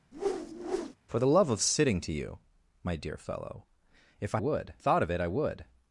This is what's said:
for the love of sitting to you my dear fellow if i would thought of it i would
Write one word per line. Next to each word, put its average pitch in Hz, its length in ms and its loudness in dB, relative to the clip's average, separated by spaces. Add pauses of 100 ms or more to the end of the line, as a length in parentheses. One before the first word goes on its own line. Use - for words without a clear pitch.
(1080)
for 120 80 -2
the 135 200 6
love 185 120 6
of 107 100 0
sitting 123 420 4
to - 100 -6
you 65 260 -4 (460)
my 90 120 0
dear 76 220 -8
fellow - 480 -8 (540)
if 104 160 -2
i 107 60 0
would 120 460 -2
thought 156 200 4
of 85 80 0
it 87 120 0
i 87 60 0
would 110 360 -2 (260)